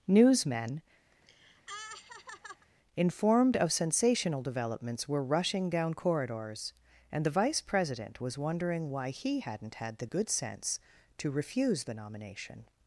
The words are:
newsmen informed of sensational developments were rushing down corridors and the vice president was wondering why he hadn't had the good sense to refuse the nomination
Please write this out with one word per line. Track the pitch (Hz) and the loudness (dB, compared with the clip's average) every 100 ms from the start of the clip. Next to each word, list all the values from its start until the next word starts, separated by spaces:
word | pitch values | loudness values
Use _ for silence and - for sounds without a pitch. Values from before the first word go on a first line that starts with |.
| - | 8
newsmen | 202 247 254 147 117 113 147 _ _ _ _ _ - - - - 415 427 427 - 466 - 415 415 392 _ _ _ - | 10 10 8 2 -2 -4 -8 _ _ _ _ _ -20 -20 -20 -12 -12 -12 -14 -16 -18 -16 -18 -18 -20 _ _ _ 0
informed | 175 - 208 233 254 - | 0 2 4 6 6 4
of | 165 | 2
sensational | - 165 - 240 247 180 139 | 0 0 2 4 4 0 -2
developments | 127 123 117 113 120 117 - | -2 -2 -2 -4 -6 -6 -2
were | 143 | -2
rushing | 131 156 180 196 180 | 0 0 0 -2 0
down | 165 165 | 0 -2
corridors | 160 180 160 123 113 110 110 - _ _ - _ | 0 0 0 -2 -6 -8 -10 -12 _ _ -20 _
and | 151 | -2
the | 156 | 0
vice | 160 240 320 | 2 0 0
president | - 196 165 117 - 113 | 0 0 0 -4 -8 -6
was | 123 139 | -6 -4
wondering | 147 165 175 170 156 | -4 -2 -2 -2 -4
why | 135 131 | -4 -6
he | - 262 285 | -6 -4 -4
hadn't | 143 107 107 - | -4 -8 -10 -8
had | 113 113 | -8 -6
the | |
good | 120 170 214 | -4 -2 0
sense | - 113 101 - - - - _ - | -2 -4 -6 -6 -6 -10 -20 _ -6
to | 151 | -2
refuse | 139 143 254 262 160 | -2 -2 0 2 0
the | - | -2
nomination | 110 107 107 104 95 - 110 - _ | -10 -10 -12 -12 -12 -12 -14 -18 _